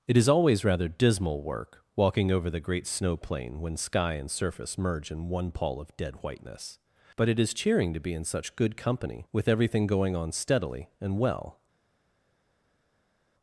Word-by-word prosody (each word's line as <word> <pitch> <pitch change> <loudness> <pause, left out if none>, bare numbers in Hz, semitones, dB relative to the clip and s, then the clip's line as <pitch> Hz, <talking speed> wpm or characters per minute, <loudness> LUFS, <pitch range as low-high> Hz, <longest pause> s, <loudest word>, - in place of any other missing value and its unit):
"It 125 -1 +5
is 120 - +7
always 145 - +6
rather 90 -3 +3
dismal 90 -6 +2
work - - -8
walking 100 -1 +4
over 90 -2 +1
the 85 0 -4
great 90 +3 -3
snow 90 -4 0
plain 65 -1 -7
when 80 -1 -5
sky 85 +2 0
and 70 -2 -7
surface - - -3
merge 90 -6 -3
in 80 +3 -7
one 90 0 -3
pall 85 - -4
of - - -15
dead - - -8
whiteness, - - -10 0.4
but 115 0 +3
it 115 0 +2
is 115 -1 +3
cheering 115 - +2
to 80 - -5
be 85 +2 -5
in 80 - -6
such - - -4
good 110 -1 +1
company 120 +2 -4
with 110 0 -1
everything 115 -1 +4
going 95 -2 +1
on 80 -2 -4
steadily 60 -5 -1
and 100 +1 -3
well." 130 0 -2
95 Hz, 180 wpm, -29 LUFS, 80-110 Hz, 0.4 s, is